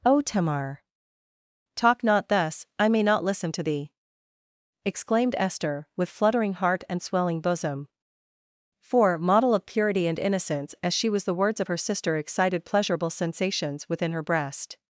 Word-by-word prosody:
"O 265 +4 +6
Tamar! 150 - -2 0.9
talk 240 +1 +4
not 210 -3 +3
thus, 170 -6 +1
I 210 +1 +5
may 220 -1 +4
not 210 -3 +3
listen 195 -2 -1
to 170 - -4
thee!" 150 -2 -4 0.9
exclaimed 230 +5 0
Esther, 155 -6 -2
with 180 -1 -2
fluttering 215 -1 +1
heart 180 -1 0
and 180 -1 -4
swelling 180 -3 -1
bosom; 155 -4 -2 0.9
for, 205 -9 +3
model 215 +8 +4
of 200 -2 0
purity 205 -5 +1
and 165 -1 -2
innocence 170 -7 -2
as 175 -1 0
she 230 - +2
was, 205 -3 0
the 185 -2 -1
words 205 +3 +1
of 195 - -3
her 175 - -2
sister 180 -3 -1
excited 180 +3 0
pleasurable 175 -5 0
sensations 165 -4 -2
within 165 0 -2
her 160 -1 -4
breast. 150 -4 -2
180 Hz, 155 wpm, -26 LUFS, 165-210 Hz, 0.9 s, O